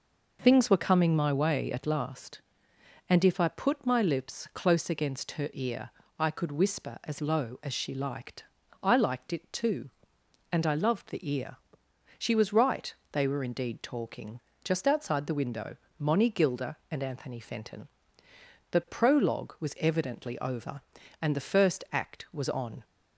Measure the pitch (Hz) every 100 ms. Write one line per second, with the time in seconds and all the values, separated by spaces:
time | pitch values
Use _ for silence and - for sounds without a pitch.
0 | _ _ _ _ 254 262 240 196 - 180
1 | 170 160 147 139 156 139 120 - 147 151
2 | 123 127 - - _ _ _ _ - -
3 | _ 180 180 - 165 - 277 302 247 240
4 | 196 135 - - - - 185 170 - 160
5 | 147 135 - - 147 - 127 117 113 _
6 | _ - 156 - 160 143 196 - 131 -
7 | - 117 147 160 117 123 135 - - 135
8 | 135 120 - - - _ _ - 190 262
9 | 143 127 - 165 _ - 233 147 127 _
10 | _ _ _ _ _ 170 160 147 214 226
11 | - - 156 143 120 - _ _ _ _
12 | _ _ - 226 202 208 262 - - -
13 | _ 147 139 143 127 123 123 - - 120
14 | 113 - 110 117 _ _ - 185 277 294
15 | - 147 147 147 123 110 101 - _ _
16 | 147 170 233 - 147 123 131 156 _ 143
17 | 135 123 127 120 - 113 113 - 151 _
18 | _ _ _ - - _ _ 170 - -
19 | 240 294 180 107 120 - 151 - 160 160
20 | 139 117 123 123 131 123 - 139 _ -
21 | - _ 156 139 - 196 190 - - 139
22 | - - - 151 131 135 120 117 - _
23 | _